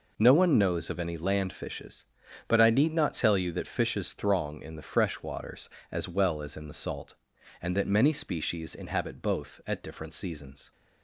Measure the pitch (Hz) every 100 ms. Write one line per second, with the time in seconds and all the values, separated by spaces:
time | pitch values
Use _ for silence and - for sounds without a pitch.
0 | _ _ 113 147 185 127 98 85 78 85
1 | 85 82 87 101 95 - - - - -
2 | - _ - - _ 110 113 117 156 160
3 | 151 - 110 101 90 85 82 - 117 104
4 | 90 - 104 95 76 76 80 78 - -
5 | 104 - 78 69 - - - - - 87
6 | 90 87 95 76 73 - 76 76 90 71
7 | - - _ _ - - 87 92 92 104
8 | 139 147 - 85 - 85 80 - 78 92
9 | 80 69 107 87 - - - 104 80 -
10 | 80 - 92 78 69 69 - _ _ _